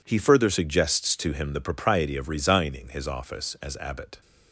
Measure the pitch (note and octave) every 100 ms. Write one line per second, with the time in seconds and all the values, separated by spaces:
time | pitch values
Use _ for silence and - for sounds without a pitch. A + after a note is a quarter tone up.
0 | - A2 - C#3 A2 F#2 D#2 D2+ D#2 -
1 | - - E2+ C#2 D2 C#2+ C2 D2 A#2 G2
2 | D2 C#2 C2+ D#2 D#2 F#2+ D2+ C2+ B1+ D2
3 | C#2 B1+ - - - - D2 C#2 C#2+ C#2
4 | - - _ _ _